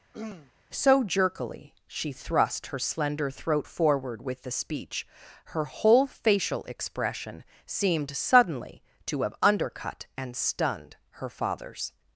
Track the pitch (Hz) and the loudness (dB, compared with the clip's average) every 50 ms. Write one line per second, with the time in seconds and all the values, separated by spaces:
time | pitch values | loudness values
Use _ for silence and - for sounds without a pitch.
0 | _ _ _ 202 220 220 196 165 143 _ _ _ _ _ - - - 269 269 277 | _ _ _ -10 -10 -10 -10 -12 -16 _ _ _ _ _ -10 2 6 6 6 6
1 | 247 185 - 196 190 180 _ - 127 120 - - 139 139 _ _ _ _ - - | 4 0 2 2 2 2 _ -4 -6 -6 -6 -12 -16 -20 _ _ _ _ -10 -6
2 | - 151 131 - - - 165 151 117 110 - - - - - 127 - - - - | -6 -6 -6 -8 -6 0 4 4 4 4 2 -10 -8 -6 -6 -4 -4 -4 -2 -2
3 | 151 147 147 147 147 135 135 - - 165 156 151 - - - - 165 151 143 135 | -2 -2 -2 -2 -4 -4 -4 -4 -2 0 0 0 0 -4 -2 2 4 4 4 2
4 | 135 131 117 104 123 135 127 _ - 127 - - - _ 160 131 92 _ - - | 0 -6 -8 -6 -6 -6 -6 _ -6 -8 -6 -6 -6 _ -6 -6 -6 _ -8 -10
5 | - _ - - - - - - _ - - 165 151 143 - - - 214 226 254 | -10 _ -20 -20 -20 -20 -20 -20 _ -6 -4 -4 -4 -4 -6 2 6 8 8 8
6 | 277 269 - - _ 226 208 196 - - 139 110 - - 120 - - - _ 131 | 6 2 -4 0 _ 2 2 2 2 -2 -4 -6 -6 -8 -10 -8 -10 -8 _ -2
7 | 120 110 120 - - 117 110 82 - _ _ - _ - - - 202 190 170 156 | -2 -2 -2 -4 -10 -10 -12 -12 -16 _ _ -20 _ -12 -6 -2 0 2 2 2
8 | 147 139 147 - - - - 247 233 185 151 123 113 - - - _ _ _ _ | 0 -4 -6 -8 -2 6 6 6 6 6 -2 -6 -8 -10 -16 -20 _ _ _ _
9 | _ - 156 135 123 104 - _ - 202 214 185 156 120 _ - - - - _ | _ -6 -2 0 0 -2 0 _ 4 4 4 4 -2 -4 _ -8 -8 -8 -8 _
10 | - _ _ - 131 127 120 - - - - - 165 139 110 82 76 73 - _ | -18 _ _ -10 -8 -8 -6 -4 -4 -4 -2 0 -2 -2 -2 -4 -10 -16 -20 _
11 | _ _ _ - 131 123 - - 123 101 90 - - - 117 - - - _ _ | _ _ _ -10 -10 -10 -4 -4 -2 -2 -2 -4 -6 -12 -10 -10 -12 -12 _ _
12 | _ _ _ | _ _ _